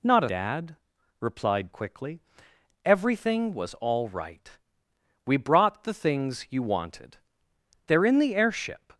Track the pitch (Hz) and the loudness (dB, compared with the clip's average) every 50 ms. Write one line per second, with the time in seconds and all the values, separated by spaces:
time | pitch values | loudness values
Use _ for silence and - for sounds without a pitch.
0 | - 240 247 226 156 110 92 90 95 104 135 160 165 165 160 _ _ _ _ _ | 4 4 4 4 4 2 -2 -2 -2 -4 -4 -6 -8 -12 -16 _ _ _ _ _
1 | _ _ _ _ 113 117 - - - 107 101 101 95 87 - - 107 98 _ - | _ _ _ _ -6 -6 -6 -2 0 0 2 0 -2 -6 -10 -10 -10 -10 _ -10
2 | 131 143 160 170 _ _ _ - - - _ _ _ _ _ _ _ 175 202 185 | -12 -10 -12 -14 _ _ _ -20 -20 -20 _ _ _ _ _ _ _ 4 4 4
3 | 190 240 233 - - 226 220 226 233 220 185 110 87 87 - - 117 117 117 120 | 4 -2 -2 0 -2 -2 0 0 -2 -4 -4 -6 -6 -6 -6 -6 -2 -2 0 -2
4 | 120 110 92 90 80 82 82 - _ - - _ _ _ _ _ _ _ _ _ | -2 -4 -6 -8 -8 -8 -12 -18 _ -20 -20 _ _ _ _ _ _ _ _ _
5 | _ _ _ _ _ 127 135 139 117 - 156 175 208 208 - _ _ 226 208 - | _ _ _ _ _ 0 0 0 2 4 4 6 6 4 0 _ _ -10 -8 -2
6 | - 156 143 139 135 135 123 - - _ 127 131 123 107 101 90 82 82 - - | -2 -2 0 0 -2 -4 -6 -8 -12 _ -6 -4 -2 0 -2 -2 -2 -6 -12 -16
7 | 60 - - _ _ _ _ _ _ _ _ _ _ _ _ _ _ - 160 160 | -20 -20 -20 _ _ _ _ _ _ _ _ _ _ _ _ _ _ 2 2 4
8 | 190 233 262 285 302 269 196 196 220 233 208 - - - - - _ _ - | 4 4 4 2 2 2 2 0 0 0 0 -4 -8 -10 -12 -14 _ _ -20